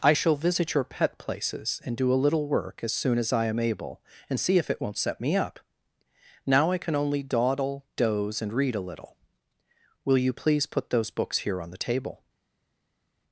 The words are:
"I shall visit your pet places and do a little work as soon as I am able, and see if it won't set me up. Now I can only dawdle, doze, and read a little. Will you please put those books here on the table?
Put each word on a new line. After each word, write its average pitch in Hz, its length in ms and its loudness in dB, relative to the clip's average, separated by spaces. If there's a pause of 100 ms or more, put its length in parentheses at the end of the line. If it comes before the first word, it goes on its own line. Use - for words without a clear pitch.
"I 151 100 8
shall 151 240 4
visit 165 380 0
your 135 100 2
pet - 340 -2
places - 640 -6
and 117 140 -4
do 127 140 2
a 131 100 2
little 147 260 0
work 95 360 -2
as 113 100 -4
soon 123 240 0
as 120 160 -2
I 113 120 2
am 113 140 0
able, 92 420 -4 (280)
and 127 100 -2
see 185 180 2
if - 120 0
it 139 100 0
won't 107 180 -4
set - 220 -4
me 143 160 0
up. 117 240 -4 (880)
Now 143 260 4
I 185 60 0
can 160 180 -2
only 143 260 0
dawdle, 135 640 0 (120)
doze, 107 440 0
and 107 120 -4
read 131 220 0
a 92 120 -4
little. - 300 -12 (880)
Will 135 120 6
you 127 140 2
please 151 340 2
put - 240 -2
those 113 200 0
books - 300 -2
here 92 220 -2
on 85 80 -8
the 92 160 -8
table? 127 380 -4 (1080)